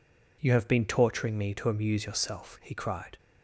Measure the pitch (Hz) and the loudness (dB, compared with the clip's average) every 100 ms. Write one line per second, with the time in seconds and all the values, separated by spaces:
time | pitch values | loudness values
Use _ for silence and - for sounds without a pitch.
0 | _ _ _ _ 135 123 107 123 107 - | _ _ _ _ 2 2 4 2 4 4
1 | 117 - 117 107 101 101 120 104 107 104 | 4 4 -4 -2 -2 -2 -2 0 0 0
2 | 101 98 - 104 - - - 113 - 87 | -2 -4 -4 -6 -12 -20 -12 -8 -6 -6
3 | - - _ _ | -10 -18 _ _